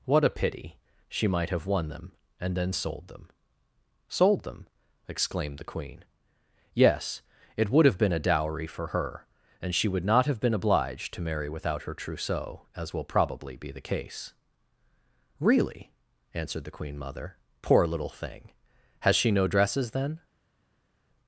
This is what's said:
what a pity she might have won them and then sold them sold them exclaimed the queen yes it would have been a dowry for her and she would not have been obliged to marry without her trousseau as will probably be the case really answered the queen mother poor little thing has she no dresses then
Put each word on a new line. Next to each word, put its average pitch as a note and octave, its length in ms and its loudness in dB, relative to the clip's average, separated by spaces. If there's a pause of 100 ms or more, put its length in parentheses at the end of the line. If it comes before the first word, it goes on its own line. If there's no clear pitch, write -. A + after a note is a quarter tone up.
what D3 200 4
a - 40 4
pity - 500 -4 (280)
she - 200 -2
might F2 240 2
have E2 160 -2
won F2+ 220 0
them D2 240 -12 (260)
and F2+ 180 -2
then F2+ 160 0
sold - 340 -6
them - 220 -16 (800)
sold F#3 360 4
them C2 240 -10 (400)
exclaimed D2+ 520 -4
the - 40 -10
queen - 420 -8 (680)
yes - 480 4 (340)
it G#2+ 140 0
would D3 160 6
have G#2 140 4
been G2 140 4
a E2 60 0
dowry D#2 460 0
for E2 220 -6
her D2+ 400 -4 (340)
and F#2 140 -2
she - 120 0
would F2+ 180 0
not A2+ 200 4
have C3+ 140 -2
been A#2 160 2
obliged E2+ 580 0
to - 80 -6
marry D#2 280 -2
without D#2 340 -4
her E2+ 100 -8
trousseau - 720 -6 (100)
as E2+ 180 -8
will D#2 100 -2
probably C#2+ 520 0
be C#2+ 160 -10
the C#2 100 -12
case - 520 -6 (1040)
really F3 520 2 (420)
answered D#2+ 300 -4
the D#2+ 120 -12
queen D2 220 -8
mother C#2+ 400 -8 (240)
poor G#2 240 6
little D#2 240 -2
thing - 440 -12 (480)
has G2 140 4
she - 140 2
no G2 180 4
dresses G2+ 440 2
then C#3+ 280 -2 (1080)